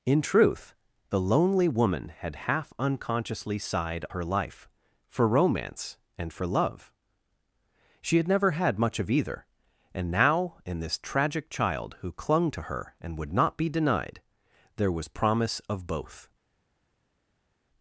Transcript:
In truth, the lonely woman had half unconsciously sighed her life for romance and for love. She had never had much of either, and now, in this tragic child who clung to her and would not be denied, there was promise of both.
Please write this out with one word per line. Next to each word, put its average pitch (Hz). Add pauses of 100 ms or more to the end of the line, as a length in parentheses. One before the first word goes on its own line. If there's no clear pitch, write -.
In 143
truth, 160 (380)
the 101
lonely 175
woman 98
had -
half 147
unconsciously 117
sighed 85
her 87
life 92 (380)
for 117
romance 107 (180)
and 85
for 92
love. 98 (1040)
She -
had 165
never 190
had 147
much 110
of 90
either, 98 (440)
and 87
now, 156
in 87
this 82
tragic 147
child 73
who 90
clung 156
to -
her -
and 82
would 78
not 131
be 165
denied, 143 (540)
there 101
was 82
promise 110
of 92
both. - (1500)